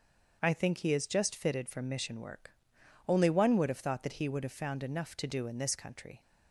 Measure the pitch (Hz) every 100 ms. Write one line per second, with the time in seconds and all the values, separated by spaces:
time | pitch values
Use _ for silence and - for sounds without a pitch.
0 | _ _ _ _ 165 165 180 175 165 143
1 | - 190 202 - 160 135 127 - 127 135
2 | - 113 110 - - _ _ _ - -
3 | - 185 170 165 226 226 143 131 143 127
4 | 143 - 147 139 131 - 147 135 131 151
5 | 165 - 143 131 117 117 139 - - -
6 | - - _ _ _